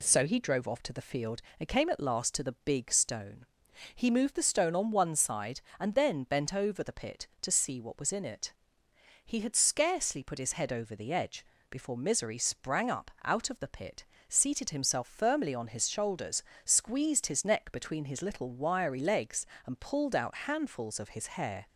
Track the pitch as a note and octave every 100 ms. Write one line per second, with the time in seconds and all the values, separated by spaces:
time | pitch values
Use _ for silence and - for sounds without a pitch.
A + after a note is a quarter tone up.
0 | - D3+ C#3+ B3 G3 C3 C3 A#2 - B2+
1 | - C3 A2 A#2 - - D#3+ A#3+ E4 -
2 | C#3 A#2 B2 - C3 B2 - C#3 - -
3 | - A2+ G2+ A#2 B2 _ _ - - -
4 | B3 A#3+ C#4 - - - E3+ F3 A3 G#3
5 | E3+ D3+ - A2 G#2 C3+ - - G3+ G#3
6 | C#4+ D#3 B2+ C#3+ D3 G3 G3+ G3 - -
7 | G#2+ - - _ - - - B2+ A2 -
8 | C#3+ G3+ D3+ G2+ - _ _ _ _ _
9 | - - - A3+ A#3 - - - D#4+ F#4
10 | - D#3 - C#3 C3 - - A#2+ A2+ G#2+
11 | A2 E3+ A2 - - _ _ C3 - A#2+
12 | D3+ A3+ A2+ A#2 - - B2+ D#3 A#3+ C3
13 | - - - G#3 - B3+ - - F#2 -
14 | - - _ - C4 D4 A#3+ D3 C3 C3
15 | B2 - A3 D4 E3 B2 A#2+ A2+ - -
16 | G#3 F3+ F2+ - - - - - - C4
17 | D#4 C#4+ - C#3+ F#3+ G#3+ - B2 - D#3
18 | C#3 C3 F#3+ - B2+ B2 D3+ F#3 E3 C3
19 | D#3 G3+ G#2+ - - - - - - C#4+
20 | D4 F3 A#2 - - D4+ D4 - A2 -
21 | G#2 A2 - - C3 G2 -